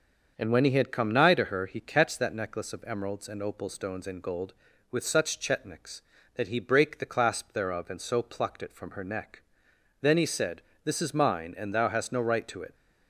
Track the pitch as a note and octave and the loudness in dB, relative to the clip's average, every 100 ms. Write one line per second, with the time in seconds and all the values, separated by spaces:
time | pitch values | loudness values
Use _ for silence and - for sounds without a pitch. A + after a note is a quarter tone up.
0 | _ _ _ - A2 A#2+ C#3 C3+ B2 - | _ _ _ -6 2 4 4 4 2 0
1 | A2 A#2 E3 F3 A2 F#2+ F#2+ A2+ - D3 | 2 6 6 6 2 -2 -4 -8 0 4
2 | D#3+ - A#2 G#2+ G#2+ A2 - G2 - G#2 | 4 2 -2 -2 -6 -6 -8 -10 -6 -4
3 | G2 G2+ - G#2 G#2 G2+ F#2+ - G2+ F#2 | -4 -6 -8 -6 -6 -6 -8 -6 -6 -6
4 | F#2+ F2+ F#2 F2 F#2 _ _ _ _ A#2+ | -8 -8 -4 -4 -6 _ _ _ _ -6
5 | - D#3+ D#3 - - C3 - D#2+ - - | 2 2 0 -6 -2 -2 -4 -16 -16 -18
6 | _ _ _ - F#2 A#2+ G2 C3+ D3+ - | _ _ _ -6 -2 -4 4 4 4 0
7 | - - A#2 - - A2 F#2+ F2+ F2 F2+ | -4 2 2 2 -6 -4 -2 -2 -6 -10
8 | - A#2+ - - A2+ - G2+ - F2 - | -2 -2 -2 -4 -4 -4 -12 -10 -12 -8
9 | F#2 A2 - - _ _ _ _ _ _ | -6 -6 -8 -20 _ _ _ _ _ _
10 | C#3+ E3 D3+ - G2 E2+ _ _ - D3 | 4 4 2 0 -4 -4 _ _ -4 -2
11 | D3+ D3+ C#3 F2 E2 F2 G#2 G#2 A2+ A2 | -2 2 2 2 -6 -8 -2 0 2 0
12 | - B2+ A#2 A#2 - F#2+ D#2+ _ _ _ | -2 -2 0 0 -2 -12 -12 _ _ _